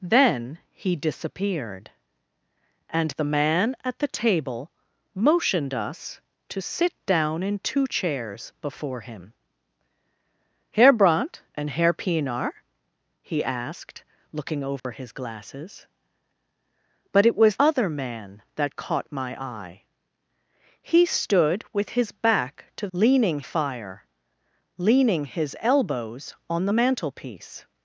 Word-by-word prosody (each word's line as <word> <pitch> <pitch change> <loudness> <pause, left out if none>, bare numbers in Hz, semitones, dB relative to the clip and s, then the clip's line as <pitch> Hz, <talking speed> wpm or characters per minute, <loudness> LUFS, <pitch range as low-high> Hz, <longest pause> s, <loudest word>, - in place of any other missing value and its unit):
Then 180 - +4 0.2
he 185 -2 -2
disappeared, 155 - -4 1.0
and 160 -1 0
the 145 +1 -3
man 160 - +2
at 255 -1 -4
the 290 - +1
table 155 - -1 0.4
motioned 195 - +2
us - - -6 0.3
to - - -5
sit 340 - -1
down 160 -3 +1
in 205 +1 -2
two 275 +6 0
chairs 125 - -3
before 140 -3 -6
him. 110 -4 -14 1.4
"Herr 250 +5 +9
Brandt 220 - +3
and 150 0 -4
Herr 170 +3 +3
Pienaar?" 150 -11 -3 0.6
he - - -2
asked, - - -6 0.3
looking 150 -1 -4
over 135 -2 -5
his 120 0 -11
glasses. 130 - -10 1.3
But 200 +3 +6
it 230 - +4
was 215 -3 +6
other 285 -8 +4
man 115 - -7
that 145 -2 -2
caught - - -4
my 130 -2 -5
eye. 105 -8 -10 1.0
He 345 +1 +5
stood 180 - +2
with 205 -1 -1
his 240 -3 0
back 205 - 0
to 205 - -4
leaning 210 - +4
fire 125 - -5 0.7
leaning 210 - +4
his 150 +1 -4
elbows 140 - 0 0.2
on 170 +3 0
the 200 - +1
mantelpiece. 175 - -2
160 Hz, 115 wpm, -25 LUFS, 130-210 Hz, 1.4 s, Herr